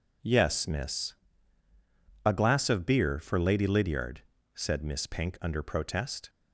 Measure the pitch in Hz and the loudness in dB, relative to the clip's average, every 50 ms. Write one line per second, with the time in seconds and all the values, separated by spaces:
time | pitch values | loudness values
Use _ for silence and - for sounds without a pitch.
0 | _ _ _ _ - 113 120 120 95 - - - - - 78 71 65 65 - - | _ _ _ _ -2 4 4 4 4 4 2 -4 -4 -4 -4 -4 -4 -6 -8 -8
1 | - - - _ _ _ _ _ _ _ _ _ _ _ _ - _ _ _ _ | -8 -10 -12 _ _ _ _ _ _ _ _ _ _ _ _ -20 _ _ _ _
2 | _ - - - - 107 101 98 107 113 135 139 - - 120 95 82 - 131 131 | _ -20 -20 0 0 0 2 4 4 4 4 2 2 0 0 0 2 2 2 4
3 | 90 71 69 71 - - - 90 87 92 101 101 101 95 98 107 101 85 76 65 | 4 2 0 -4 -4 -2 0 2 4 4 4 2 2 2 2 2 2 2 -2 -4
4 | 62 60 62 - _ _ _ _ _ _ _ - - - 78 71 76 76 71 71 | -4 -6 -10 -14 _ _ _ _ _ _ _ -10 -4 -2 -2 -2 -2 -4 -6 -6
5 | - - - - 80 90 - - - 82 76 78 76 - - 82 78 - - 90 | -6 -6 -4 -4 -4 -4 -4 -4 -6 -4 -4 -4 -6 -4 -4 -4 -4 -2 -4 -6
6 | 120 143 - - - - _ _ _ _ | -6 -6 -10 -14 -14 -20 _ _ _ _